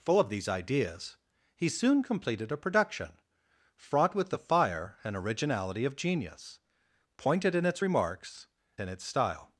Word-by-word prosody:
Full 175 +4 +5
of 195 - +4
these 100 -3 -4
ideas, 95 +10 -2 0.4
he 170 -2 0
soon 270 - +4
completed 120 - -3
a 150 - -1
production, 210 +6 0 0.6
fraught - - +2
with 190 -1 -1
the - - -2
fire 100 - +1
and 110 -2 -5
originality 110 +1 -2
of 140 -1 -2
genius, 165 - -4 0.6
pointed 180 +8 +2
in 175 0 +2
its 175 +2 0
remarks, 195 -2 -1 0.3
in 100 - -6
its 95 0 -10
style. - - -1
150 Hz, 150 wpm, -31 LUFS, -, 0.6 s, Full